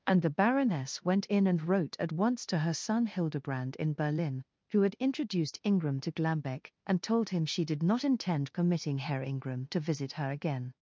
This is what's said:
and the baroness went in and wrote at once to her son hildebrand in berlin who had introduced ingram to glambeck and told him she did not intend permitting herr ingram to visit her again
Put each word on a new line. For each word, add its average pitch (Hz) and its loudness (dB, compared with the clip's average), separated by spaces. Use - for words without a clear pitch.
and 190 6
the 165 2
baroness 196 0
went 190 2
in 202 4
and 180 2
wrote 170 0
at 160 -2
once 208 0
to 170 0
her 165 0
son 226 0
hildebrand 139 -2
in 156 0
berlin 147 -2
who 208 4
had 196 2
introduced 233 -2
ingram 160 2
to 165 -4
glambeck 160 -2
and 175 2
told 226 0
him 165 0
she 170 -2
did 151 0
not 214 2
intend 180 0
permitting 170 0
herr 135 -2
ingram 131 -4
to 175 0
visit 143 -4
her 139 -4
again 135 -4